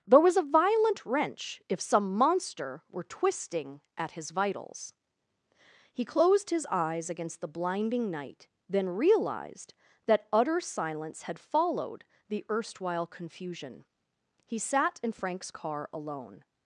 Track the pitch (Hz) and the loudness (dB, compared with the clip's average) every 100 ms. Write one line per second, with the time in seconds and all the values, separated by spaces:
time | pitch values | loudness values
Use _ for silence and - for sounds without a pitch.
0 | - 262 349 359 285 311 370 453 440 415 | 10 8 10 4 4 4 6 4 2 0
1 | - 269 185 - - - - 185 - 220 | -2 0 0 -4 -12 -12 -6 -6 2 2
2 | 196 196 277 359 - - 135 131 _ 180 | 2 4 4 4 -2 -8 -10 -10 _ -10
3 | - - 381 - - 165 139 143 _ - | -10 -2 -2 -2 -6 -6 -6 -14 _ -8
4 | 165 170 156 170 202 - 50 - - _ | -8 -8 -6 -2 -2 -2 -10 -16 -18 _
5 | _ _ _ _ _ _ _ _ _ - | _ _ _ _ _ _ _ _ _ -8
6 | 233 320 349 392 - 339 - 180 160 165 | -2 4 4 4 2 -4 -2 -2 0 -2
7 | 165 170 165 - 170 165 175 196 220 247 | -6 -6 -8 -8 -10 -4 -2 -2 -2 -2
8 | 220 156 131 - - _ _ 196 190 180 | -2 -6 -8 -14 -20 _ _ -2 0 2
9 | 320 427 170 110 71 - - _ _ _ | 4 4 2 -4 -8 -14 -20 _ _ _
10 | - 214 - 214 254 339 - - 160 156 | 2 2 4 2 4 0 -4 -6 -4 -4
11 | 156 - - 165 _ 302 349 226 117 110 | -8 -10 -10 -10 _ 0 2 -2 -4 -10
12 | - _ _ 208 - 214 220 - 185 170 | -18 _ _ -8 -2 -4 -4 -8 -4 -2
13 | 170 - 165 - 180 170 139 107 _ _ | -4 -8 -12 -10 -10 -8 -12 -14 _ _
14 | _ _ _ _ _ 220 - 269 330 - | _ _ _ _ _ -6 0 0 0 -2
15 | 226 - 185 185 - - 160 147 147 156 | -6 -4 -6 -6 -10 -8 -6 -6 -6 -8
16 | 151 143 113 95 _ _ | -8 -8 -10 -18 _ _